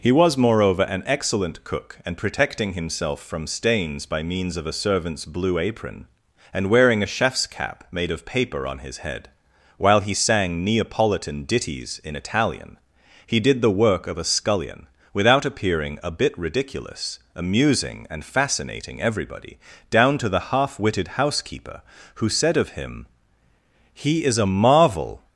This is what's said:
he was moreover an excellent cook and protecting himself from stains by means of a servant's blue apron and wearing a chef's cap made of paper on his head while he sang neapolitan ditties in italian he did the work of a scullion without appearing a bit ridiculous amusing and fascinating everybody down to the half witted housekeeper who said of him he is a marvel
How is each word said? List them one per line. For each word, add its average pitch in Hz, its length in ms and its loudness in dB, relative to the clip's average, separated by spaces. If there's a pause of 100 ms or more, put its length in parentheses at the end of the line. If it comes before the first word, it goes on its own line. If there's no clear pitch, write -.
he 120 100 4
was 156 240 6
moreover 110 460 4
an 95 240 -2
excellent 104 580 -2
cook - 400 -8
and 87 140 -6
protecting 110 560 -2
himself 82 480 -4
from 80 240 -8
stains 85 640 -2
by 78 160 -4
means 90 340 -4
of 80 80 -8
a 78 80 -6
servant's 85 520 -4
blue 90 340 -2
apron 82 480 -8 (440)
and 95 200 -2
wearing 117 320 6
a 98 40 -2
chef's - 380 0
cap - 460 -10
made 87 180 -2
of 80 160 -6
paper 76 400 -4
on 67 140 -8
his 65 180 -12
head 67 320 -10 (480)
while 101 220 6
he 98 160 -2
sang 90 480 0
neapolitan 98 800 0
ditties 71 600 -4
in 78 120 -10
italian 80 640 -4 (480)
he 117 120 2
did 127 220 2
the 113 100 6
work 98 360 2
of 82 100 -6
a 85 60 -8
scullion - 640 -2 (260)
without 123 320 4
appearing 80 560 -2
a 87 80 -6
bit 120 260 -2
ridiculous - 840 -6 (160)
amusing 87 720 0
and 78 160 -10
fascinating 62 720 -4
everybody 101 600 -4 (320)
down 131 260 6
to 117 120 -2
the 90 220 0
half 135 280 0
witted 101 300 0
housekeeper - 720 -6 (320)
who 113 120 -2
said 156 300 0
of 110 120 0
him 60 360 -10 (880)
he 151 320 0
is 117 140 2
a 104 80 2
marvel 98 760 4 (120)